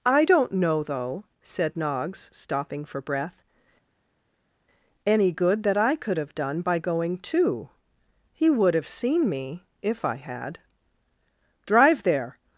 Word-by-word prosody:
'I 275 +5 +5
don't 315 -8 +5
know 165 -5 +1
though,' 140 +5 -6 0.2
said 165 -3 -3
Noggs, 155 +2 -4
stopping 145 0 -6
for 140 -2 -8
breath, 140 +5 -5 1.6
'any 205 -3 +4
good 180 +6 +1
that 200 -1 +2
I 235 +9 +3
could 195 - -4
have 150 -1 -5
done 150 +3 -3
by 180 -1 +1
going 170 +1 -2
too. 350 - 0 0.6
He 320 0 +2
would 205 - +4
have 160 -2 -1
seen 290 +2 +1
me 135 +3 -6 0.2
if 225 +2 -3
I - - 0
had. - - -10 1.1
Drive 270 +9 +6
THERE! - - 0
180 Hz, 140 wpm, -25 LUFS, 155-225 Hz, 1.6 s, Drive